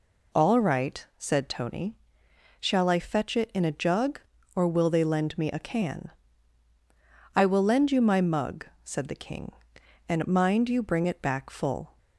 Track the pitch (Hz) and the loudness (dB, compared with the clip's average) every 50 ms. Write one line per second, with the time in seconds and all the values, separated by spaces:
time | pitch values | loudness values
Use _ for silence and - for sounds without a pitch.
0 | _ _ _ _ _ _ _ 151 156 180 226 247 220 185 139 127 131 151 - - | _ _ _ _ _ _ _ 2 4 4 4 4 4 2 2 0 0 -4 -6 -12
1 | - _ _ _ - - 160 143 139 - - - 123 117 - - 165 208 226 _ | -18 _ _ _ -4 0 0 0 0 -4 -8 -8 -8 -6 -6 -6 -8 -8 -8 _
2 | _ _ _ _ _ _ _ _ _ _ _ _ - - - 190 180 180 175 175 | _ _ _ _ _ _ _ _ _ _ _ _ -4 0 0 2 2 2 2 0
3 | - - - 214 214 - - 233 220 - - 196 175 160 151 - - 170 175 208 | 0 -2 -2 -2 -2 0 -2 -2 -2 -2 -2 0 0 0 0 0 0 0 2 2
4 | 254 285 294 - _ _ _ _ _ _ - 190 180 175 165 170 165 165 165 165 | 0 -2 -4 -8 _ _ _ _ _ _ -2 0 0 2 2 2 2 4 2 2
5 | 160 156 156 156 156 156 - - 160 151 - 156 - - - 233 202 143 - - | 2 2 0 0 0 -2 -2 -2 -4 -4 -4 -6 -8 -6 -4 -4 -4 -4 -6 -8
6 | - - - _ _ _ _ _ _ _ _ _ _ _ _ _ _ _ _ _ | -12 -14 -18 _ _ _ _ _ _ _ _ _ _ _ _ _ _ _ _ _
7 | _ _ - - - - _ 190 196 190 190 196 196 202 233 269 294 277 277 254 | _ _ -20 -20 -20 -4 _ 2 2 4 4 2 4 4 4 4 2 4 4 4
8 | 233 214 190 190 180 175 160 147 127 - - 160 - - _ _ _ - - - | 4 4 4 4 2 2 0 0 -2 -4 -8 -12 -16 -20 _ _ _ -8 -6 -6
9 | 131 139 - _ - - - - - - - - - _ _ - _ - - _ | -6 -6 -10 _ -10 -12 -12 -12 -12 -14 -16 -18 -20 _ _ -20 _ -20 -20 _
10 | _ - 170 160 156 - 185 185 185 185 202 220 240 240 240 247 220 - 175 165 | _ -2 -2 -2 0 2 2 2 2 2 2 2 0 0 -2 -4 -2 0 -2 0
11 | 170 175 170 _ - 143 131 135 - - - - - 143 127 143 156 - _ _ | 0 -2 -4 _ -4 -4 -4 -4 -6 -12 -8 -4 -4 -2 -2 -4 -8 -12 _ _
12 | _ _ _ | _ _ _